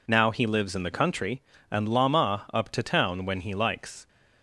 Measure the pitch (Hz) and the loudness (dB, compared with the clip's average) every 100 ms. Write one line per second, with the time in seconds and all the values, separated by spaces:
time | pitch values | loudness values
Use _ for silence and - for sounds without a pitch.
0 | - 113 113 107 113 110 98 95 90 - | 4 4 4 2 0 2 0 -4 -4 0
1 | 156 - 95 131 _ - _ 107 107 120 | 0 0 -4 -6 _ -20 _ -2 0 2
2 | 131 156 120 101 - 110 107 - - 175 | 4 4 2 -2 -2 -4 -2 -6 0 0
3 | 107 90 92 95 87 95 110 87 - - | 0 -2 -4 -4 -4 -2 -2 -2 -10 -16
4 | - _ _ _ | -20 _ _ _